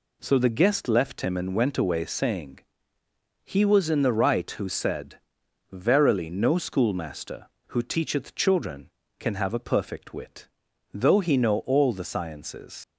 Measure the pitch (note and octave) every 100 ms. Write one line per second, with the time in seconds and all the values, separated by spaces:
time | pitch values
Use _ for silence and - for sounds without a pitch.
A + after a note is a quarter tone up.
0 | _ _ - C3+ B2 A2+ G3 G3 - A2+
1 | C#3 - G2+ F2+ F#2 F#2+ C3 C3+ F#2+ E2
2 | D#2+ - C3 F#2+ C#2+ - _ _ _ _
3 | _ _ _ _ - F#3+ G#3 G3+ D#3+ D3+
4 | C3+ A2 C3 G#2+ - - G2 - G#2+ D#2+
5 | C#2+ - _ _ _ _ _ F#2+ F#2+ C#3
6 | C#3+ G2+ D#2+ F2+ A#2+ F3 - C#3 A2+ F#2
7 | D#2 - - A1 - _ _ A#2+ - D#3+
8 | D#3+ C#3+ B2+ - - F#3 G#2 C#2+ C#2 _
9 | _ _ A#2+ G2+ G2 A#2 - A2+ - -
10 | - D2+ C2 - - _ _ _ _ G#2
11 | B2+ G3+ E3+ C3 A#2 G#2+ - C3+ C#3 F#2
12 | F#2 F#2 E2 D#2 - A1+ G1+ - -